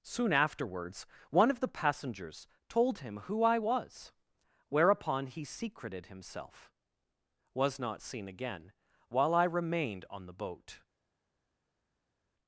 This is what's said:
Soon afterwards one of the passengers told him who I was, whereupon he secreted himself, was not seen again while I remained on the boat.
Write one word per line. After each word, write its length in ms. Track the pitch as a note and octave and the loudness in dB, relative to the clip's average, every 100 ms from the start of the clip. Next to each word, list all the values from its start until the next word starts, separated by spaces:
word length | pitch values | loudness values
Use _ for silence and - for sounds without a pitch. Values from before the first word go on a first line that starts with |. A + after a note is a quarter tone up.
Soon 300 | - - A#3+ | -8 0 4
afterwards 720 | C#3+ D3+ - A#2+ F#2 F2 - - - - | 6 4 0 -4 -4 -6 -10 -16 -20 0
one 220 | D#3+ A#3 | 4 4
of 80 | B3+ | 4
the 80 | A#3+ | -4
passengers 800 | - D3+ - C#3 G2 E2 - - _ _ | 0 0 0 -8 -8 -10 -14 -20 _ _
told 300 | A#3 B3+ G#3 | 2 2 0
him 180 | C3 G#2 | -8 -10
who 220 | - A3 | -6 2
I 160 | A3+ A#3 | 4 4
was, 540 | G#3+ B3 - - - _ _ _ _ _ _ | 0 -2 -4 -18 -20 _ _ _ _ _ _
whereupon 580 | C#3+ F3 G3+ - C3+ C3+ | 6 6 6 2 -2 -4
he 160 | D#3+ | -8
secreted 640 | D3 - A3+ - A2+ F#2 | -10 -6 -8 -6 -8 -8
himself, 680 | F2 F#2+ - F2 C2+ - - _ _ _ _ _ _ _ _ | -10 -16 -10 -10 -12 -18 -20 _ _ _ _ _ _ _ _
was 240 | B2+ C#3 C3+ | 2 2 2
not 240 | A#2+ G2 | -4 -4
seen 260 | - A#2+ G2 | -8 -8 -8
again 440 | F#2+ B2 F2+ E2+ _ _ _ _ | -6 -6 -6 -12 _ _ _ _
while 260 | B2 D3 | 2 4
I 100 | E3+ | 4
remained 600 | F3 E3+ E3+ E3+ C3+ F#2+ F2+ | 2 0 -2 -2 -2 -6 -10
on 160 | G2 F2+ | -12 -12
the 60 | |
boat. 480 | F#2 G2+ F2 - - _ _ _ _ _ _ _ _ _ _ _ _ _ _ _ _ | -8 -8 -8 -14 -20 _ _ _ _ _ _ _ _ _ _ _ _ _ _ _ _